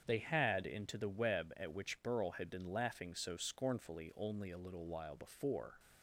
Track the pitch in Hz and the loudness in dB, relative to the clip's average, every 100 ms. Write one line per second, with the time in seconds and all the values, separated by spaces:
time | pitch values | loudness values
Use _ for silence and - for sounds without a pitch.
0 | - 113 - 160 123 95 82 104 104 107 | 4 2 4 6 6 6 2 -2 -2 0
1 | 104 98 117 92 82 - 85 90 95 - | -2 2 4 4 2 -4 -4 -4 -4 -4
2 | 117 120 92 82 87 92 90 98 123 - | 0 2 2 0 -4 -4 -2 0 0 -2
3 | 87 82 - 85 - - 131 120 - 82 | -6 -4 -4 -2 -4 0 0 0 -2 -8
4 | 80 - 107 104 95 87 90 90 82 82 | -8 -2 -2 0 -4 -6 -6 -6 -4 -4
5 | 78 71 - - 143 101 58 - - - | -4 -8 -10 -2 2 2 -2 -12 -20 -20